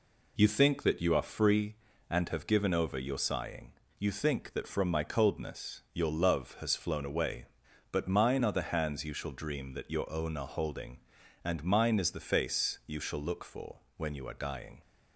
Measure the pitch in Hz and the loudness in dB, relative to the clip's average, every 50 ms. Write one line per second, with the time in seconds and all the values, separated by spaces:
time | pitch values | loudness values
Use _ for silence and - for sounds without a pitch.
0 | _ _ _ _ _ _ _ - 104 104 - - 139 147 143 143 - 98 80 - | _ _ _ _ _ _ _ 6 6 6 8 6 6 6 6 4 2 2 2 4
1 | 87 85 80 73 71 - - - 107 104 104 107 104 104 107 _ _ _ _ _ | 2 4 4 4 2 -2 0 4 4 6 6 4 2 -2 -8 _ _ _ _ _
2 | _ _ 82 90 87 - - 78 - - 107 104 98 95 87 85 82 76 71 67 | _ _ 0 0 0 0 -2 -4 0 2 2 2 4 2 2 2 0 0 -2 -6
3 | 65 69 69 67 - - 73 62 58 55 50 - 57 57 _ _ _ _ _ _ | -4 -4 -4 -4 -2 -2 -2 -4 -4 -6 -10 -12 -16 -18 _ _ _ _ _ _
4 | 101 101 95 - - 156 135 104 - - _ 73 - - - 98 95 90 85 76 | -2 -2 0 2 0 0 0 0 -4 -4 _ -6 -6 -2 -2 0 0 2 2 0
5 | 76 - - 117 110 104 - - - - - - - - - - _ _ _ 85 | 0 0 2 4 4 4 4 0 -10 -10 -10 -10 -12 -12 -14 -14 _ _ _ -2
6 | 82 78 78 80 90 92 82 71 64 - - - 95 - - - - 87 80 73 | -2 0 2 4 4 4 4 2 -2 -10 -12 -10 -4 -4 -4 -4 -2 -4 -4 -2
7 | 69 69 73 80 82 64 53 58 62 - _ _ _ - - - _ _ - 95 | -4 -4 -2 -2 -2 -2 -4 -8 -14 -18 _ _ _ -20 -20 -20 _ _ -2 -2
8 | 90 95 95 101 110 123 131 135 - 110 87 92 82 - - 82 80 78 73 69 | 0 2 4 4 4 4 4 2 2 2 0 0 -2 0 0 0 0 0 -2 -4
9 | 73 76 73 - - 80 69 64 78 76 73 69 67 67 65 69 - - 78 78 | -6 -8 -8 -6 -6 -8 -8 -6 -6 -4 -4 -4 -6 -6 -8 -8 -6 -2 -2 -2
10 | - - 78 80 80 80 78 73 67 - - - 80 78 67 65 57 57 64 - | -2 -2 -4 -4 -2 -2 -4 -4 -6 -6 -4 -2 -2 -2 -4 -6 -10 -10 -14 -16
11 | _ _ _ - - - - _ - 87 85 76 73 90 98 107 117 117 113 104 | _ _ _ -20 -20 -20 -20 _ -4 -4 -4 -2 0 2 4 4 4 4 2 2
12 | 90 - - - - - 98 82 65 64 - - - - - - _ - 76 76 | 0 0 -4 -6 -4 0 0 0 0 0 -4 -4 -4 -4 -6 -8 _ -8 -6 -6
13 | - - - 73 73 82 87 - - - - - 50 50 - - _ _ _ - | -4 -4 -4 -4 -2 -2 -4 -4 -8 -12 -10 -10 -10 -10 -12 -16 _ _ _ -6
14 | 82 76 73 69 65 58 55 - 71 71 67 64 50 50 57 - - _ _ _ | -4 -4 -4 -6 -8 -8 -6 -6 -6 -4 -4 -6 -10 -12 -16 -20 -20 _ _ _
15 | _ _ _ | _ _ _